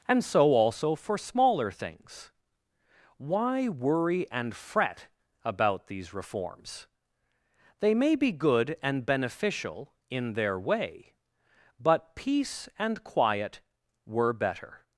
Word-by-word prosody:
And 250 -1 +5
so 145 -6 +6
also 115 +8 +3
for 205 +7 -3
smaller 250 - +3
things. 90 - -12 0.9
Why 240 - 0
worry 165 - 0
and 120 -3 -4
fret - - -1 0.4
about 105 -3 0
these 95 -3 -11
reforms? - - -9 0.9
They 210 +1 +4
may 285 +8 +4
be 285 -4 +2
good 150 - +2
and 135 -2 -1
beneficial 140 - -2 0.2
in 125 -3 -4
their 105 -4 -1
way, 90 - -3 0.6
but 160 +3 +2
peace 280 0 -2
and 220 +1 -2
quiet 105 -1 0 0.4
were 115 +2 +1
better. 115 - -5
145 Hz, 110 wpm, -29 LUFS, -, 0.9 s, so